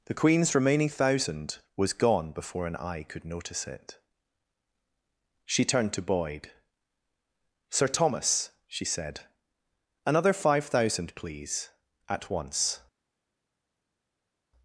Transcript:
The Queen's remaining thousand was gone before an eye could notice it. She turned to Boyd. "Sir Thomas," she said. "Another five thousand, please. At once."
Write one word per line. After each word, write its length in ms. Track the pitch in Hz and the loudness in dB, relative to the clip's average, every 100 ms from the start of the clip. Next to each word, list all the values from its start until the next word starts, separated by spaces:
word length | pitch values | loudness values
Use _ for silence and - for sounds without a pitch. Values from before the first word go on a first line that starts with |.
The 100 | - | -6
Queen's 400 | - 156 165 170 | 2 4 6 4
remaining 340 | 139 135 147 151 | 4 4 4 0
thousand 680 | - 135 135 87 76 76 - _ - | 2 2 2 0 -6 -8 -12 _ -2
was 160 | 98 | -2
gone 380 | - 117 98 80 | 4 4 4 -2
before 340 | 76 - 90 | -8 -8 -6
an 100 | 85 | -4
eye 280 | 85 87 82 | -4 -6 -8
could 200 | 76 - | -10 -12
notice 440 | 82 85 - 85 - | -8 -8 -8 -8 -8
it. 320 | 64 - - _ _ _ _ _ _ _ _ _ _ _ _ _ _ | -12 -16 -20 _ _ _ _ _ _ _ _ _ _ _ _ _ _
She 180 | - - | -2 2
turned 300 | - 131 107 | 4 2 0
to 80 | - | -2
Boyd. 480 | 90 90 78 76 - _ _ _ _ _ _ _ _ _ _ _ _ | 0 0 0 -8 -14 _ _ _ _ _ _ _ _ _ _ _ _
"Sir 180 | - 131 | 0 0
Thomas," 640 | - 160 90 - - - _ _ | 2 0 2 0 0 -4 _ _
she 180 | - | -8
said. 360 | 92 - 76 73 - _ _ _ _ _ _ _ | -6 -4 -6 -10 -18 _ _ _ _ _ _ _
"Another 280 | - 156 190 | 2 4 4
five 320 | 185 156 147 | 4 2 2
thousand, 480 | 147 127 113 - 85 | 2 2 2 0 -6
please. 560 | - 87 73 71 - - _ _ _ - | -10 -10 -10 -6 -8 -8 _ _ _ -6
At 220 | 98 - | -6 -4
once." 500 | 90 69 73 - - _ _ _ _ _ _ _ _ _ _ _ _ _ _ _ _ _ _ | -6 -4 -2 -2 -4 _ _ _ _ _ _ _ _ _ _ _ _ _ _ _ _ _ _